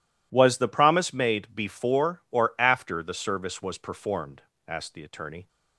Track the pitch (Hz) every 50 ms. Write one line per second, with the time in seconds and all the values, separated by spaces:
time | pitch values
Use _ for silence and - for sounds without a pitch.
0 | _ _ _ _ _ _ - 123 131 127 120 - 127 110 - - 147 151 165 180
1 | 175 - - 131 127 117 110 104 - _ - - 107 98 - - - 120 131 139
2 | 147 170 175 - _ _ - 120 113 113 - - 120 127 127 123 - - 90 82
3 | 80 85 82 - - 110 98 95 92 90 - - - 95 87 - - - 90 -
4 | - 107 101 87 76 69 67 69 _ _ _ _ _ - 80 80 - - _ 85
5 | 76 76 - - 82 73 76 87 98 _ _ _ _ _ _